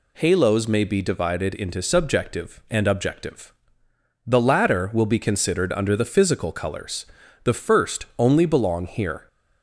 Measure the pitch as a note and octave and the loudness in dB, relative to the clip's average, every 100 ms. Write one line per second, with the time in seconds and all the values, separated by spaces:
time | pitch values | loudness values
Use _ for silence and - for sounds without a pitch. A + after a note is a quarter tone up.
0 | _ - D#3+ F#3 A#2+ A2 A2+ G#2+ G#2 G2+ | _ -2 2 4 4 4 2 0 0 -2
1 | F#2 F#2 F2 F2 F#2+ - F#2+ F#2 - F3 | -2 -2 -2 -2 -4 -4 -6 -6 0 0
2 | D#3 G2 E2+ - E2 - _ A2 G2+ F#2+ | 2 -2 -2 -10 -10 -18 _ 0 0 0
3 | F#2 - - - - _ _ _ _ _ | -4 -8 -14 -14 -20 _ _ _ _ _
4 | _ _ - B2 A#2+ D#3+ A#3+ F#2 F#2+ A2+ | _ _ 0 2 4 2 2 0 0 0
5 | G#2+ A2 - G2+ - F2 F#2 G2+ G2 G#2 | 2 2 0 -2 -2 -2 -2 -2 0 0
6 | A2+ - F#3+ C#3+ E2+ - D#2+ - - - | 2 2 2 0 -4 -6 -8 -8 -10 -12
7 | - - - _ - A#2 - A3 - - | -14 -20 -20 _ -2 -2 2 2 2 -8
8 | - - B2 D3 E3+ D3+ G2+ E2+ F2 - | -12 0 2 4 4 2 0 -2 -6 -4
9 | F#2 - _ _ _ _ | -4 -6 _ _ _ _